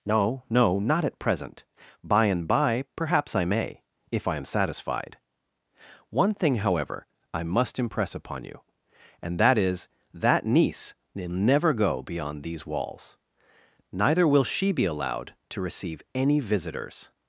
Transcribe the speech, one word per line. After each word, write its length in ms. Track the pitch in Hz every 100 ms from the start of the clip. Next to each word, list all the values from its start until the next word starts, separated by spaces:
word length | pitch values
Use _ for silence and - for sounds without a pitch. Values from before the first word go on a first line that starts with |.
'No, 380 | 101 110 104 131 _
no, 300 | 120 107 98
not 260 | 107 165
at 140 | 156 _
present; 440 | 120 85 69 - _ _ - _
by 220 | 80 104
and 220 | 107 90 80
by 380 | 120 143 117 139
perhaps 400 | - 156 160 -
I 100 | 104
may, 360 | 87 107 - - _ _ _
if 160 | 110 -
I 100 | 76
am 80 |
satisfied. 720 | 69 107 92 - - 58 50 - _ _ _ _ _ _ - - _
One 240 | 113 196
thing, 220 | 202 160
however, 500 | 117 104 85 69 50 - _ _
I 100 | 85
must 360 | 82 101 127 -
impress 360 | 120 - 95
upon 280 | 80 - 67
you, 180 | 50 50 _ _ _ _ - _
and 180 | 90 87
that 180 | 113 117
is, 300 | 92 92 - _ _
that 320 | 85 113 156
niece 480 | - 135 120 - - - _
will 160 | 98 87
never 440 | 90 107 143 165
go 280 | 117 98 67
beyond 420 | 67 85 73 73
these 220 | 78 80
walls, 520 | 76 73 - - - _ _ _ _ _ _ _ _
neither 360 | 90 107 165 165
will 160 | 139
she 280 | 127 - 196
be 140 | 151
allowed 480 | 92 76 67 58 - _ _
to 120 | -
receive 400 | 90 - 90 80 - 131
any 240 | 135 147
visitors.' 680 | 110 101 80 65 55 - - _